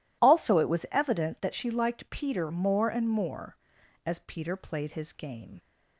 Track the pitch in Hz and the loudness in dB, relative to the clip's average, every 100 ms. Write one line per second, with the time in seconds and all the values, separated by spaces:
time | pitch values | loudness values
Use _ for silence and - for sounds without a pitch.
0 | _ _ 240 339 - 180 139 165 - - | _ _ 8 8 6 4 4 0 0 -2
1 | - 170 160 - - - 240 226 233 240 | 0 0 -2 -4 -6 -4 -2 0 -2 -4
2 | - - 277 214 160 170 196 196 226 240 | -12 -6 -4 -2 -2 0 2 2 2 0
3 | 226 220 175 - - - _ _ _ _ | 0 0 -2 -4 -12 -16 _ _ _ _
4 | - 175 - - 160 190 - 151 147 - | -6 -6 -8 -8 -6 -6 -6 -6 -4 -6
5 | 151 - 151 117 98 - _ _ _ | -10 -10 -12 -12 -14 -18 _ _ _